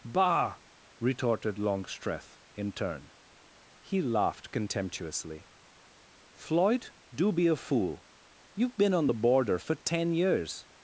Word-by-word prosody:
"Bah!" 180 +8 +2 0.4
retorted 115 -4 0
Longstreth, 100 -2 -4 0.2
in 100 0 -4
turn. - - -6 0.7
He 195 -1 -1
laughed 115 -8 0
contemptuously. 85 -6 -4 0.8
"Floyd, 195 +10 +1 0.2
do 195 +5 +2
be 175 -2 +3
a 165 - +4
fool. 130 -9 -2 0.5
You've 245 +5 -1
been 200 -1 +5
on 165 -5 +3
the 120 - +3
border 120 -3 +4
for 160 - -2
ten 170 +2 0
years. 165 - +1
130 Hz, 115 wpm, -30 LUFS, 105-175 Hz, 0.8 s, been